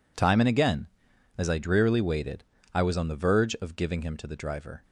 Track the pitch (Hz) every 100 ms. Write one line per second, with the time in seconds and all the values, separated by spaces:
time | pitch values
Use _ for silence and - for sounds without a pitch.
0 | _ - 90 104 120 117 147 73 - _
1 | _ _ _ - 85 80 82 95 113 117
2 | 92 78 65 - _ _ _ 92 90 87
3 | 80 76 90 104 117 - 87 82 85 85
4 | 78 78 73 76 76 73 - - _